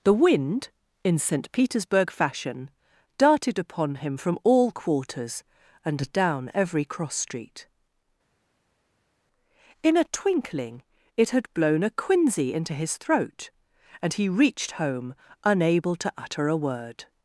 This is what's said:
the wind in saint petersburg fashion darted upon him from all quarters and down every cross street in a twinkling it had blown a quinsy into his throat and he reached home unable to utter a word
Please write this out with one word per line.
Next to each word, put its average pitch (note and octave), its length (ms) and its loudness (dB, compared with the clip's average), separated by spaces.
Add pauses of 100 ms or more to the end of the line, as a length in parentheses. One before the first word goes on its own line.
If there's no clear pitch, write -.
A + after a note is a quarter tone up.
the G3 100 6
wind A3 560 2 (340)
in E3+ 160 2
saint - 320 -2
petersburg G3 580 0
fashion C3 640 -4 (480)
darted C#4+ 400 4
upon D3+ 420 -4
him C#3 160 -4
from F3 300 -4
all B3 260 4
quarters C3 720 -4 (400)
and C#3+ 300 -4
down D3+ 400 0
every E3+ 320 0
cross - 300 -8
street - 520 -10 (2250)
in D#4+ 120 4
a E4+ 80 4
twinkling C#3 800 -2 (320)
it A3+ 140 4
had B3 240 0
blown D#3+ 320 2
a A3 60 -2
quinsy C#4 600 0
into E3 220 -4
his D#3 240 -6
throat - 540 -2 (500)
and E3+ 120 -2
he G#3 140 -2
reached G#3+ 540 0
home B2+ 320 -4 (300)
unable F3 500 2
to - 240 -4
utter - 300 -4
a D#3+ 80 0
word B2 500 -6 (200)